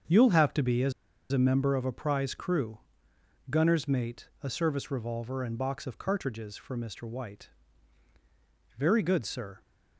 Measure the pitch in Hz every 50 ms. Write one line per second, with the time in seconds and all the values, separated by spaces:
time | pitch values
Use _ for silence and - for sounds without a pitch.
0 | _ - 160 208 262 240 180 165 151 139 - - 131 123 123 120 127 135 131 _
1 | _ _ _ _ _ _ 139 131 127 127 131 139 135 139 139 131 120 131 123 -
2 | - 151 143 139 139 131 - - - - 180 165 120 110 110 - _ _ _ _
3 | _ _ _ _ _ _ _ _ _ 127 120 156 160 170 170 160 - 143 135 127
4 | 120 117 120 - - _ _ _ - 139 - - 170 160 143 143 - - 139 123
5 | 107 117 117 117 117 117 131 131 127 117 113 113 131 135 135 - - 135 - _
6 | - 190 202 190 - 131 107 113 110 104 101 - - - 131 120 117 113 - -
7 | 120 113 117 - 117 101 104 _ - - _ _ _ _ _ _ _ _ _ _
8 | _ _ _ - _ _ _ _ _ _ _ _ _ _ _ 110 135 160 214 233
9 | 175 160 185 156 110 - - 127 107 98 98 - _ _ _ _ _ _ _